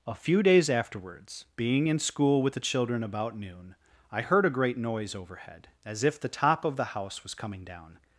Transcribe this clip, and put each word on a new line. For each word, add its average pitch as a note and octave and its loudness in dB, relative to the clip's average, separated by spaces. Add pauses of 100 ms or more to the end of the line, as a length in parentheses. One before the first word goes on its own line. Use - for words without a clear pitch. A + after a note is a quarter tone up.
A A2+ -8
few F3+ 2
days F#3 6
afterwards, G2 -4 (100)
being C3 2
in D#3 2
school C#3+ 2
with C3+ 0
the - -6
children A#2+ 0
about A2 -6
noon, F#2 -14 (360)
I G#2+ -4
heard F#3+ 4
a E3 4
great B2 0
noise A2+ -4
overhead, F2 -14 (160)
as A2 -4
if D3 2
the - -6
top - 2
of D3 0
the C3 -4
house G2 -8
was - -14
coming G2 -10
down. F2 -16 (200)